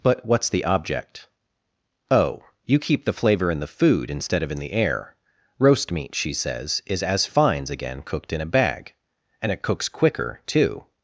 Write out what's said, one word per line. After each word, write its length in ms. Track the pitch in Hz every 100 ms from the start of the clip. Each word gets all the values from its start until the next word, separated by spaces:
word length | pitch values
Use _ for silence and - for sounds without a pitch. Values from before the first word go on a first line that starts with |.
"But 220 | 131 127
what's 240 | 110 117 -
the 160 | 92
object?" 600 | 82 95 78 65 - - - _ _ _ _ _ _ _ _
"Oh, 340 | 123 76 - _ _
you 140 | - 143
keep 260 | - 147
the 80 | -
flavor 380 | - 110 101 90
in 80 | 78
the 80 | 73
food 460 | - 165 92 60
instead 340 | 73 - 90
of 80 | 76
in 80 | 73
the 140 | 71
air; 420 | 107 98 57 - _ _ _ _ _
roast 320 | 135 135 -
meat, 260 | 85 67
she 180 | - 78
says, 480 | 69 71 60 71 -
is 180 | - 92
as 220 | 85 98
fines 440 | - - 147 73 67
again 320 | 69 64 65
cooked 320 | - 78 -
in 80 | 80
a 40 |
bag; 480 | 80 131 101 64 - _ _ _ _ _
and 100 | 110
it 100 | 90
cooks 280 | - 92 -
quicker, 520 | - 160 - 120 - -
too." 380 | 156 95 52 - _